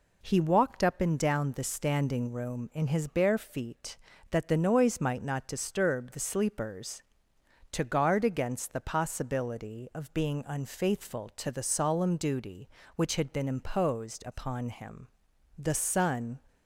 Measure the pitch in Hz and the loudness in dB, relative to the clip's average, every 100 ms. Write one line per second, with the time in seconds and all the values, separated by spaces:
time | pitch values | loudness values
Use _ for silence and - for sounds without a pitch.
0 | _ _ - 190 160 185 262 - 180 - | _ _ 2 2 6 4 4 4 2 4
1 | 175 151 151 147 143 127 123 - 147 143 | 0 2 2 2 0 -2 -6 -2 0 2
2 | 139 131 120 120 123 123 117 156 151 160 | 2 0 -2 -4 -4 -6 -6 -2 0 2
3 | 147 170 190 214 - - 117 - - - | 0 2 4 2 -2 -6 -6 -10 -14 -16
4 | - - - 165 - 160 180 240 247 - | -20 -20 -2 -2 2 2 6 6 4 2
5 | 131 123 139 131 - 139 - - 185 127 | -2 -2 -2 -4 -4 -8 -6 0 2 2
6 | 123 135 - 190 208 208 110 95 - - | -4 -8 -4 0 0 -2 -6 -6 -12 -12
7 | _ _ _ _ _ _ - - 131 143 | _ _ _ _ _ _ -8 -4 0 2
8 | 147 202 226 156 123 123 - 131 - 160 | 4 4 2 0 -2 -2 -6 -6 -2 -2
9 | 160 - 131 135 123 113 110 113 123 160 | -2 -4 -2 -2 -2 -6 -8 -10 -10 -10
10 | 143 160 151 143 143 143 131 - 185 202 | -4 0 0 -2 -4 -6 -6 -2 0 0
11 | - 120 104 - 147 131 - - 151 165 | -4 -10 -10 -6 -6 -4 -2 0 2 2
12 | 180 170 151 135 107 92 127 - - - | 2 2 0 0 -4 -14 -18 -20 -12 -2
13 | 165 - 143 143 139 131 - 196 175 117 | 0 0 0 -2 -2 -2 -2 2 2 0
14 | 113 - 123 - 135 123 120 110 107 110 | -6 -10 -10 -8 -6 -4 -4 -8 -12 -14
15 | 127 _ _ _ _ - 151 147 - 190 | -18 _ _ _ _ -6 -2 0 0 2
16 | 180 123 117 127 _ _ | 2 0 -4 -8 _ _